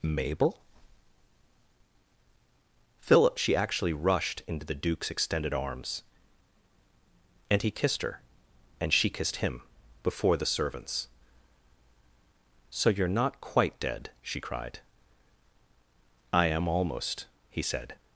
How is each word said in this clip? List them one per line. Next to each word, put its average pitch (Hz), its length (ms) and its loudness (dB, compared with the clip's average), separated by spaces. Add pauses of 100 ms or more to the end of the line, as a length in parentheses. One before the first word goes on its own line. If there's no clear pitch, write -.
"Mabel!" 78 560 0 (2500)
philip - 380 6
She - 180 2
actually 92 380 0
rushed 85 540 0
into 76 180 -4
the 76 80 -6
Duke's 80 380 -2
extended 78 420 -2
arms. 67 500 -6 (1500)
And 104 120 4
he 110 100 -2
kissed - 300 -2
her, - 200 -6 (580)
and 82 140 0
she - 160 2
kissed - 280 -4
him 73 240 -2 (420)
before 95 340 2
the 73 80 -2
servants. - 640 -4 (1600)
"So - 200 2
you're 95 180 2
not 113 340 -2
quite - 380 0
dead?" 58 320 -6 (100)
she - 180 -8
cried. - 400 -8 (1500)
"I 87 160 4
am 80 200 0
almost," 82 580 -2 (240)
he - 120 -4
said. - 340 -6 (200)